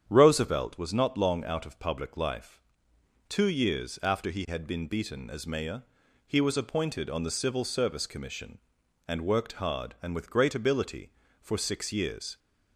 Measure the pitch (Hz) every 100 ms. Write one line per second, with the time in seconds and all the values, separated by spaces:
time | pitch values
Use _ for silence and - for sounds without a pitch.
0 | _ 107 151 143 117 73 62 - 82 110
1 | 131 101 92 87 - 80 - - 85 69
2 | 69 - 78 60 - - _ _ _ _
3 | _ _ _ - 202 151 113 69 62 -
4 | 95 95 95 92 85 85 78 85 80 107
5 | 104 69 64 76 80 80 78 113 - _
6 | _ _ _ 143 143 139 117 160 160 113
7 | 73 80 82 - 131 127 120 - 117 73
8 | - 71 67 - - - _ _ _ _
9 | - 85 85 110 - - 90 67 64 -
10 | 87 85 - 117 143 123 120 139 - 58
11 | - _ _ _ - 107 - 101 - 107
12 | 80 53 - - _ _ _